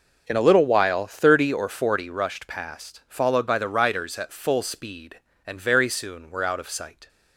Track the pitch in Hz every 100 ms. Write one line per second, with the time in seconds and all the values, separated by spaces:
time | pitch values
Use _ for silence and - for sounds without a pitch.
0 | _ _ - 110 127 190 139 110 95 90
1 | 104 - 151 151 143 113 101 - 120 101
2 | 87 90 95 - - - 82 76 - -
3 | _ - 127 127 117 113 104 107 120 95
4 | 85 - 95 - - 131 - - 110 87
5 | 82 - _ _ - 98 107 127 127 -
6 | 101 85 80 92 92 90 85 - 82 _
7 | - _ _